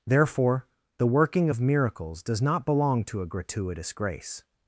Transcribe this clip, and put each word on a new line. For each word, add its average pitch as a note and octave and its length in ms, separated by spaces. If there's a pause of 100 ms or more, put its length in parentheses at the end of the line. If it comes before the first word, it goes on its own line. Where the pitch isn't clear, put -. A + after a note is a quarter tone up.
Therefore B2+ 600 (300)
the B2 100
working D#3 420
of A#2+ 140
miracles B2 600
does A2+ 200
not C#3+ 240
belong C#3+ 400
to G2+ 160
a F2+ 40
gratuitous F2+ 680
grace. F2+ 500 (240)